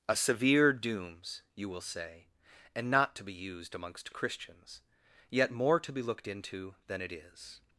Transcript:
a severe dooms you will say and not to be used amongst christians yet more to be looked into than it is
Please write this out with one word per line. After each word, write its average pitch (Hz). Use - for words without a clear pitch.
a 110
severe 139
dooms 95
you 98
will 90
say 82
and 120
not 139
to -
be 98
used 90
amongst 87
christians -
yet 127
more 131
to 151
be 135
looked 117
into 95
than 95
it 90
is -